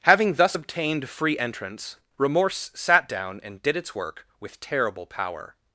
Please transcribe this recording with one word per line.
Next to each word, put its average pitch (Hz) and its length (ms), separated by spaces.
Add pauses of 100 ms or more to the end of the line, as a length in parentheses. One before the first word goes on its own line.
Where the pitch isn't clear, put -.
Having 196 280
thus 175 240
obtained 156 560
free 156 300
entrance, 110 580 (220)
Remorse 156 560
sat 170 340
down 95 340
and 101 200
did 143 120
its - 200
work 85 340 (140)
with - 180
terrible 104 460
power. 90 500 (200)